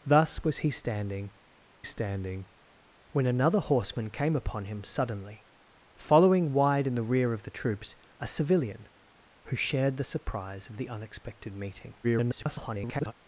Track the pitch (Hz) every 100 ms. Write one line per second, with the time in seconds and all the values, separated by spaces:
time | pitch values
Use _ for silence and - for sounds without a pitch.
0 | 139 147 160 - 160 - 151 - - 104
1 | 101 98 101 - _ _ _ _ - -
2 | 104 98 92 95 95 - - - _ _
3 | - 143 127 123 139 196 - 135 101 -
4 | 110 - 147 147 - 107 101 104 101 -
5 | 120 101 98 107 - _ _ _ _ -
6 | - 156 185 185 160 135 143 143 135 120
7 | 113 127 123 110 - - 123 104 - -
8 | - - 120 - 147 185 117 92 104 _
9 | - - - - - 127 - 135 135 131
10 | 135 - - 107 95 98 - 107 127 113
11 | 110 - - - - 101 98 - - -
12 | 120 117 120 - 147 - - 104 117 143
13 | 107 -